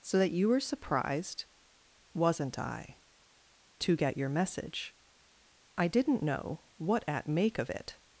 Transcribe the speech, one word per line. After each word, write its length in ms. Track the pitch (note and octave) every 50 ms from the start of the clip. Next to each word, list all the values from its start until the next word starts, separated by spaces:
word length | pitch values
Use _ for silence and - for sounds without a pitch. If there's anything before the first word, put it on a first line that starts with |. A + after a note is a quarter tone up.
"So 160 | - - -
that 140 | F#3+ F#3+ E3+
you 180 | E3 F3 G3 A3
were 100 | A#3+ C4+
surprised" 840 | - - D4 - - - D3 C3 - - C#3+ D3+ F#3+ - - - - - - - - - - _ _ - - - - _ -
"Wasn't 440 | D#3+ E3 E3 D#3+ - D3+ C3 -
I!" 400 | A2+ - B2+ A#2 A2+ - - - - - _ _ _ - _ - - _ _ - _ _ - _ _
"To 160 | - - E3+
get 220 | D#3 D#3+ C3+ -
your 120 | - C3+ C3+
message." 680 | C#3 D#3+ F#3 - - - - D#3+ - - - - - - - _ _ _ _ _ - - - _ _ _ _ _ _
"I 100 | - F3
didn't 360 | F3 - A#3 C4+ - C#4 - -
know 380 | D3+ C3+ - - - D#3+ - - - _
what 260 | - D#3+ E3+ A3 A3+ -
at 200 | - D3 C3 -
make 300 | D3+ D3+ E3 G3+ A3 - -
of 100 | A#2+ -
it." 280 | - - - - - - - - _ -